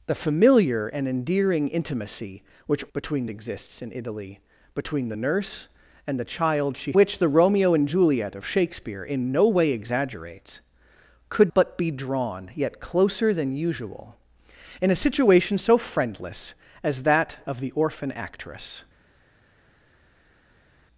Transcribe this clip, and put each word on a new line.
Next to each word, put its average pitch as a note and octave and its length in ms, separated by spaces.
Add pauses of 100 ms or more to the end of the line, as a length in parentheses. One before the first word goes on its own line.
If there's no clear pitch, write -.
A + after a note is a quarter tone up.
The D3+ 80
familiar D#3+ 720
and C#3 200
endearing D#3 600
intimacy A2 720 (240)
which D3 180 (100)
between C#3 360
exists G#2+ 520
in A#2 120
Italy G#2+ 480 (340)
between C#3 340
the G#2+ 80
nurse D3+ 520 (400)
and C3+ 120
the A#2 60
child D3 520
she C#3 180
which G3+ 240
the E3+ 100
"Romeo F3+ 460
and C#3+ 140
Juliet" C#3 460
of G2 120
Shakespeare A#2+ 560
in C3 300
no F3 140
way F3 240
exaggerates, A2 920 (680)
could F#3+ 260
but - 240
be E3 140
drawn B2+ 640
yet C#3 240
closer G3+ 540
than C#3+ 180
usual, B2+ 640 (640)
in F#3+ 100
a F3+ 60
situation G3+ 600
so A3+ 200
friendless A2 760 (280)
as C3 220
that D3+ 420
of C3 140
the C3 120
orphan D3+ 400
actress. - 720 (2250)